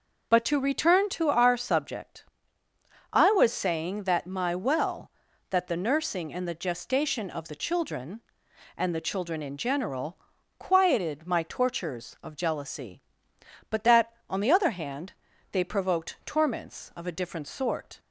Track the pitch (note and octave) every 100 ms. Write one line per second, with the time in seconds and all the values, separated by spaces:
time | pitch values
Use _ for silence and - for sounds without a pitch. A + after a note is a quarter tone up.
0 | _ _ _ A#3 A#3 D4 C#4 C4+ E4 F#4
1 | G4+ - D#4+ A#3+ B3 B3 - D#3+ C#3+ G#2+
2 | - - _ _ _ _ _ _ _ _
3 | _ G#3+ E4+ G#3+ A#3 - F#3 E3 E3 G3+
4 | F#3 F3+ - F#3+ F3 F3+ G#3+ D#4 D#3 F#2+
5 | - _ _ _ _ F#3 - E3+ G3+ D4+
6 | - F#3+ D#3+ D3+ F3 D#3+ F#3 F3 - C4
7 | D4+ - G3+ D#3+ D#3+ D3+ - F4 D4+ D3
8 | C3 A3 _ _ _ _ - - F3+ E3
9 | - G3 E3+ D#3+ C#3+ C#3+ A#3 C#4+ F#3+ C3
10 | C#3+ - _ _ _ _ - F#4 F#4 B3
11 | E3+ D3 D#3+ F3 E3 - B3+ - E3 A#2+
12 | - - D#3 D3+ E3+ D3+ C#3 - A#2 -
13 | _ _ _ _ - - _ G#3+ A3+ A#3
14 | A3 _ _ F#3 G#3 E4+ E4+ F3+ D3 C#3
15 | F#3 _ _ _ _ F#3+ F#3+ G#3 F#3 E3
16 | - - - D4+ D#4 D3+ F2 - - -
17 | E3+ E3 F#3 E3 D3 - B3+ C#3 - -
18 | _